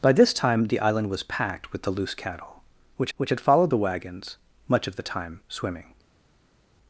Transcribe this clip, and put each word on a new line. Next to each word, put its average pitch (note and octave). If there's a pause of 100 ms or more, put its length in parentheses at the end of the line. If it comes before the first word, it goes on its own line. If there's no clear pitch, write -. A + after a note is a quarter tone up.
By C3+
this A#3
time A#2
the A2
island G#2+
was F#2
packed -
with -
the G2+
loose F#2+
cattle, - (340)
which -
which C#3
had B2
followed D#3
the A#2+
wagons, F#2 (300)
much A#2+
of G2
the -
time E2+
swimming. F2 (960)